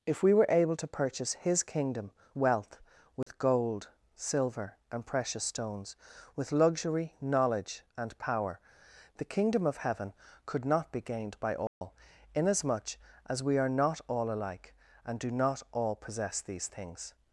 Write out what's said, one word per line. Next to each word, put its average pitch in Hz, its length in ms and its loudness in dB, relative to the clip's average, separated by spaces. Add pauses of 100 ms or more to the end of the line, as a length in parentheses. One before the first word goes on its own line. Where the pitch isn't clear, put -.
If - 180 0
we 196 100 8
were 208 160 8
able 165 280 6
to 156 100 -6
purchase 131 460 -2
His 180 280 0
kingdom 127 500 -2 (220)
wealth, 127 460 2 (340)
with - 240 -6
gold, 120 520 2 (260)
silver, 123 600 -2 (140)
and 117 160 -6
precious 117 380 -2
stones, 104 500 -6 (400)
with 139 160 -4
luxury, 160 720 2
knowledge, 131 640 0 (120)
and 117 220 -8
power, 107 400 -2 (600)
the 143 60 -6
kingdom 208 420 0
of 139 120 0
heaven 107 360 -4 (320)
could 127 180 -4
not 151 260 0
be 123 100 -4
gained 110 380 -8
by 110 160 -2
all, - 400 -8 (400)
inasmuch 151 640 0 (300)
as 131 160 -4
we 139 140 2
are 135 120 2
not 139 400 2
all 117 240 0
alike 101 420 -6 (300)
and 117 160 -6
do 123 100 -2
not 131 400 0
all 117 240 0
possess 104 460 -6
these 92 260 -8
things. - 480 -12 (180)